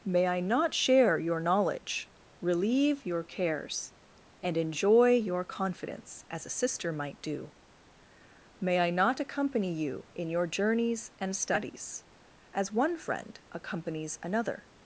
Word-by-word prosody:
May 180 -3 +3
I 180 0 +1
not 245 - +2
share 260 -2 +6
your 165 0 -1
knowledge, 190 - 0 0.3
relieve 250 +11 +2
your 170 -1 -2
cares, 165 -3 -3 0.5
and 175 -2 -2
enjoy 200 +10 +6
your 185 -6 0
confidence, 190 0 -6
as - - -7
a - - -12
sister 250 -9 -1
might 145 -3 -7
do? 150 -1 -7 1.1
May 180 -3 +2
I 175 0 +4
not 190 - +3
accompany 275 -8 -1
you 155 -4 -5
in 170 -2 -5
your 175 +1 +1
journeys 225 +6 0
and 190 -1 -3
studies, - - -2 0.5
as 195 0 -2
one 280 +10 +2
friend - - -6
accompanies 160 -4 -6
another? 220 +7 -3
185 Hz, 135 wpm, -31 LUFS, 170-235 Hz, 1.1 s, share